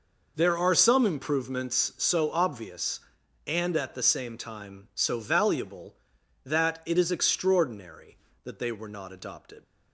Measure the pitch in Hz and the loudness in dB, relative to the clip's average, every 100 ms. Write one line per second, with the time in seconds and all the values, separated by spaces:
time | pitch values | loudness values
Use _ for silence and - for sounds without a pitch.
0 | _ _ _ 147 175 170 180 170 220 262 | _ _ _ 2 2 4 4 6 6 6
1 | 226 147 - 143 120 131 127 - - - | 4 2 0 0 0 -4 -2 -2 -2 -2
2 | - 170 151 156 180 117 104 87 - - | 0 2 2 2 0 0 -10 -6 -6 -6
3 | _ _ _ _ - 170 175 156 135 131 | _ _ _ _ -4 -2 0 0 -2 -2
4 | 117 139 123 113 117 110 101 98 98 - | 0 0 -4 -8 -10 -10 -12 -14 -14 -6
5 | - 120 107 170 214 151 98 95 90 _ | -2 -2 0 2 2 0 -4 -10 -14 _
6 | _ _ _ _ 131 156 165 160 - 170 | _ _ _ _ -2 2 2 0 0 2
7 | 165 175 - - 190 185 143 104 90 80 | 2 0 0 0 2 4 2 -2 -12 -18
8 | 80 _ _ _ 127 113 120 107 107 104 | -20 _ _ _ -12 -6 -4 -4 -8 -10
9 | 95 92 104 82 - 78 _ _ _ | -10 -10 -12 -12 -16 -20 _ _ _